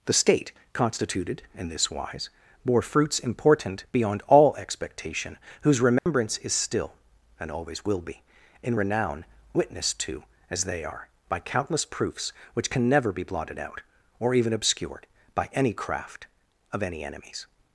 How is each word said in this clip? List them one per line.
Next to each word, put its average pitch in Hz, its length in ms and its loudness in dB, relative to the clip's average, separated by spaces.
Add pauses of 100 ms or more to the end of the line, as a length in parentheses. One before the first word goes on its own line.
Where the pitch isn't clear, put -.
The 117 60 0
State, - 380 2 (220)
constituted - 680 -2 (100)
in 87 160 -8
this 78 220 -2
wise, - 400 -8 (340)
bore 123 160 4
fruits - 380 2
important 120 720 2
beyond 104 360 0
all 143 280 10
expectation, - 840 -8 (240)
whose 143 180 4
remembrance 123 600 2
is - 140 -6
still, - 440 -4 (420)
and 80 120 -8
always 78 340 -10
will 98 160 0
be, 82 220 -12 (400)
in 117 140 0
renown, 98 500 0 (280)
witnessed - 480 -2
to 71 240 -8 (260)
as 87 140 -2
they 90 200 -4
are - 240 -12 (200)
by 87 120 -4
countless - 460 -2
proofs - 480 -4 (180)
which - 180 -4
can 123 200 2
never 131 220 4
be 90 120 -6
blotted - 340 -6
out 73 240 -10 (380)
or 123 140 0
even 117 180 4
obscured - 540 -4 (280)
by 87 200 -2
any 135 180 2
craft - 540 -8 (460)
of 101 100 -4
any 85 200 -6
enemies. 73 440 -12 (280)